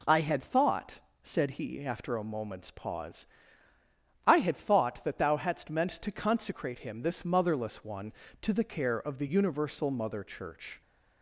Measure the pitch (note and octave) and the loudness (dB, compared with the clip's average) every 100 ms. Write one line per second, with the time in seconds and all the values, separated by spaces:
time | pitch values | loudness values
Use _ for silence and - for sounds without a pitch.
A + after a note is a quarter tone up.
0 | - D#3+ D3+ C#3+ - B3+ C#4+ G2 - - | 4 4 4 0 2 4 4 2 -4 -20
1 | _ _ - - C#3 B2+ D3+ - C#3+ A#2 | _ _ -4 0 0 -2 -6 -6 -6 -6
2 | - A#2 G#2+ G#2+ G#2+ F#2 - - A2 E2+ | -4 -4 -2 -6 -6 -8 -12 -8 -6 -4
3 | D#2+ - - - - - _ _ _ _ | -6 -10 -18 -20 -20 -20 _ _ _ _
4 | _ _ - E4 F3 D3 - G3+ B2 - | _ _ 6 6 4 -2 4 4 4 0
5 | D#3 - D3 D3 D#3+ E3+ - D#3 F3 - | -6 2 2 2 0 -4 -4 -2 -2 -2
6 | - - G#3+ A3+ - - C3+ A#2+ B2+ A2 | -6 -2 0 0 -2 -6 -6 -6 -8 -4
7 | D3 F3 F3 F#3 F3 D3 A2 - G#2+ G2+ | -4 -4 2 2 4 2 -2 -6 -8 -8
8 | G#2+ - - - - G#3 - - B2+ A#2 | -8 -12 -20 -4 0 0 0 0 0 0
9 | D3 C3 C#3+ F3+ G3 D3 D3 - C#3+ B2+ | -2 -4 2 4 4 2 -2 0 -2 0
10 | A2 G#2 F#2+ - F2 E2 - - _ _ | -2 -4 -8 -10 -10 -10 -14 -16 _ _
11 | _ _ | _ _